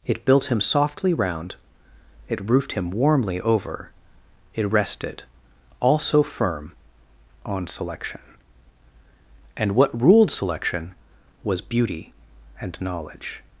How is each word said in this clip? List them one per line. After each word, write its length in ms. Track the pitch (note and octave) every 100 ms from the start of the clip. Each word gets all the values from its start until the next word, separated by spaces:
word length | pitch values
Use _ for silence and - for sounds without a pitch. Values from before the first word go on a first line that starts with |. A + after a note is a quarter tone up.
It 200 | - G#2+
built 200 | - C3+
him 160 | - A2+
softly 520 | - D3 D3 - F#3+
round, 420 | D3+ F#2+ E2 F2 - _ _ - - - - -
it 220 | A2 G2+
roofed 240 | C3 -
him 180 | G#2 F2+
warmly 480 | G2 C#3+ D3+ G2+ F2+
over, 500 | A2 A2 E2 - - - - - - _ _
it 180 | - G#2
rested, 520 | G#2+ G2 - D#2 - - - _ _ _ -
all 200 | B2 D3+
so 240 | - D3+
firm, 500 | D3 - G#2 D#2 D2+ - - _ _ - _ _
on 220 | - G2 F2+
selection. 540 | - F2 E2 - - - - _ - - _ - - _ _ _ - -
And 180 | - G#2
what 260 | G#2 C#3 A#2+
ruled 320 | B2+ A3+ G#3
selection 640 | - F#2+ D#2 - F2 E2+ - _ - _ _
was 180 | A2 F#2
beauty 520 | - A#2 A#2+ E2 - - - - - -
and 180 | G2+ -
knowledge. 600 | F#2 F2 D#2 - - - - _